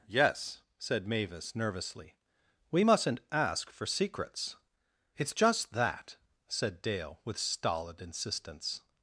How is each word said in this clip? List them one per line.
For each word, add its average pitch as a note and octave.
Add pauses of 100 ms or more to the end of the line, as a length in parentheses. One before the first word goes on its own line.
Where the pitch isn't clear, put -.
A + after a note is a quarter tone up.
"Yes," A#2 (180)
said G2+
Mavis, G2+
nervously, F#2 (540)
"we F3
mustn't G#3 (120)
ask C3
for -
secrets." - (600)
"It's -
just -
that," - (300)
said F#2+
Dale, E2+
with A2
stolid E2+
insistence. - (200)